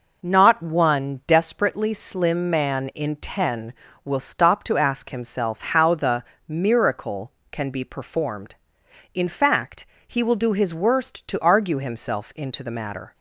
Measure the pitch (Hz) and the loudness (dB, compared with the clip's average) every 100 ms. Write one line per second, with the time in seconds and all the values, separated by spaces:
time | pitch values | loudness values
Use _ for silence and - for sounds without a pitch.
0 | _ _ 175 190 202 - 165 160 165 143 | _ _ 2 6 6 6 -2 2 4 2
1 | 139 135 - 160 - - 202 - 214 214 | -2 -6 4 4 4 -2 -4 -2 -4 0
2 | - 190 170 175 175 165 143 135 135 - | -2 0 0 0 0 0 0 -2 -4 -6
3 | 147 147 - - 160 117 113 - - _ | -6 -4 -6 -2 -2 -2 -8 -14 -20 _
4 | - 135 - - 170 196 - 151 143 135 | -4 -2 -2 2 2 2 0 0 0 0
5 | - 127 120 - 113 110 - 165 160 165 | -6 -6 -6 -2 -4 -4 0 2 4 2
6 | 135 120 - _ - 160 196 240 180 - | 0 -2 -6 _ -8 -2 2 4 2 0
7 | 120 101 113 _ _ - 139 131 127 - | -8 -8 -10 _ _ -6 -6 -6 -8 -12
8 | - 165 143 104 101 - _ _ _ - | -6 -4 -4 -6 -12 -18 _ _ _ -20
9 | _ 185 180 - 285 143 123 - - _ | _ -4 -4 0 0 0 -2 -12 -14 _
10 | _ 240 233 220 226 202 190 165 202 262 | _ -2 0 2 2 2 0 0 0 0
11 | 247 - - - 165 208 196 139 135 117 | -2 -10 -6 0 4 4 2 -2 -2 -4
12 | - 107 - - 135 - 127 117 107 107 | -4 -4 -6 -10 -8 -6 -6 -6 -6 -8
13 | 101 _ | -12 _